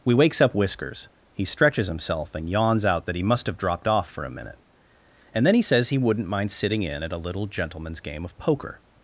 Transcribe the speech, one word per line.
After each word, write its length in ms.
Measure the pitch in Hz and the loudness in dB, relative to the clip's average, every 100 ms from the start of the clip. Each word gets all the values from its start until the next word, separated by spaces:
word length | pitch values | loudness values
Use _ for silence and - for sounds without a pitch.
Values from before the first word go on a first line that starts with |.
"We 100 | 127 | 4
wakes 280 | 120 156 - | 4 4 6
up 140 | 135 | 4
Whiskers. 540 | 101 98 - 69 - - _ _ | 4 0 -2 -8 -12 -16 _ _
He 120 | - | -6
stretches 420 | 95 - 147 - 92 | -6 4 4 4 -4
himself 480 | 80 - 82 73 | -4 -4 -4 -6
and 140 | 85 82 | -8 -4
yawns 360 | 101 113 110 | 0 2 2
out 200 | 101 85 | 2 -2
that 120 | - 87 | -4 -4
he 60 | |
must 240 | 98 120 - | 0 0 -2
have 120 | 92 | -4
dropped 300 | 92 87 107 | -4 -2 0
off 220 | 107 - | 0 -2
for 140 | - | -10
a 60 | 69 | -10
minute. 280 | 64 58 - _ _ _ _ _ _ _ | -10 -16 -18 _ _ _ _ _ _ _
And 120 | 110 139 | 2 4
then 80 | |
he 80 | 233 | 4
says 280 | - 123 123 | 4 4 4
he 80 | 139 | 2
wouldn't 300 | 123 110 90 | 2 2 0
mind 240 | 101 101 | -2 -2
sitting 300 | - 104 107 | -2 0 -2
in 220 | 87 73 | -2 -4
at 80 | 82 | -6
a 60 | 85 | -6
little 280 | 85 90 104 | -6 -6 -6
gentleman's 540 | - 82 80 80 82 | -4 -6 -6 -10 -8
game 240 | - 76 | -10 -10
of 140 | 87 - | -10 -4
poker. 420 | - 143 62 - _ _ | -2 -2 -4 -14 _ _